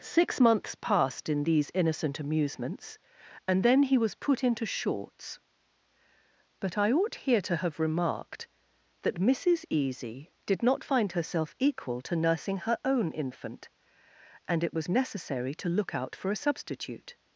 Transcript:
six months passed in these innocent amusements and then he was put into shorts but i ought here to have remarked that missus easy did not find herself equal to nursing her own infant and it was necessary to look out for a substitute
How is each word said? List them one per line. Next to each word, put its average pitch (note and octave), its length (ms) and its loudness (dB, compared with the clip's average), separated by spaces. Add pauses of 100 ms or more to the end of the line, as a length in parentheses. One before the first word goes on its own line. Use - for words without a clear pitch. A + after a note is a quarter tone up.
six - 400 2
months A3+ 400 4
passed D3+ 480 0
in D3 160 0
these D3+ 300 4
innocent D#3+ 460 0
amusements D3 760 -2 (480)
and F#3 180 2
then C4 200 6
he C4 140 4
was A3+ 180 0
put - 300 0
into A#3+ 180 2
shorts - 800 -6 (1200)
but F#3+ 160 -2
i G#3 120 2
ought F4 380 0
here A3+ 140 4
to E3 160 -2
have E3 220 -4
remarked D#3+ 680 -2 (540)
that - 180 -2
missus C4+ 500 2
easy C3+ 600 -2 (140)
did F#3+ 180 0
not B3+ 220 2
find A3+ 300 0
herself E3 440 -2
equal B2+ 460 -2
to - 120 -4
nursing E3 420 0 (120)
her A#3 160 0
own B3+ 260 0
infant B2+ 580 -8 (760)
and E3+ 160 0
it E3+ 100 -2
was D#3+ 140 -4
necessary D3+ 680 -2
to - 140 -4
look F3+ 260 -2
out C3 200 -4
for F#3 160 -4
a G#3 100 -4
substitute - 760 -6 (180)